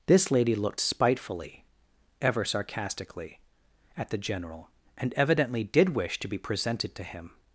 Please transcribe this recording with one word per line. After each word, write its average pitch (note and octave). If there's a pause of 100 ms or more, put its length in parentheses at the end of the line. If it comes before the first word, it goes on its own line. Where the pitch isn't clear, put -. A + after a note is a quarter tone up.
This F#3
lady A#2
looked G2+
spitefully, - (560)
ever A#2+
sarcastically, F#2+ (580)
at -
the G#2+
general, F2 (280)
and B2+
evidently C#3
did F3
wish F2+
to -
be G2+
presented A2
to F#2+
him. E2 (220)